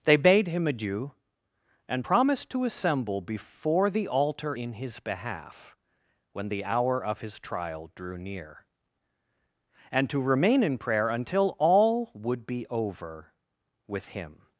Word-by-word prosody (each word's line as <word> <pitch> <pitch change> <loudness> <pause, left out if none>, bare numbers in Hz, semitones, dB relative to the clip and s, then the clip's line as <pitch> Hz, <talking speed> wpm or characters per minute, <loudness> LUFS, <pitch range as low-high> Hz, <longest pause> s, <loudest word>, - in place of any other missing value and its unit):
They 150 - +9
bade 185 +7 +7
him 170 -1 -1
adieu 110 0 -3 0.8
and 125 0 -3
promised 265 - +3
to 255 -1 -1
assemble 135 - -1
before 155 - -1
the 210 0 -1
altar 145 +2 0
in 120 -2 -6
his 120 +1 -8
behalf - - -9 0.6
when 100 +1 -6
the 100 -1 -4
hour 125 +3 +1
of 105 0 -4
his 110 -2 -10
trial 80 -2 -7
drew 90 0 -10
near 90 -5 -11 1.3
and 130 0 +2
to 140 - -1
remain 175 - +4
in 135 -8 0
prayer 110 -1 +1
until 180 +12 0
all 220 +9 +5
would 115 +2 -4
be 125 -2 -5
over 85 -9 -6 0.6
with - - -7
him. - - -11
125 Hz, 140 wpm, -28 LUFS, 105-165 Hz, 1.3 s, They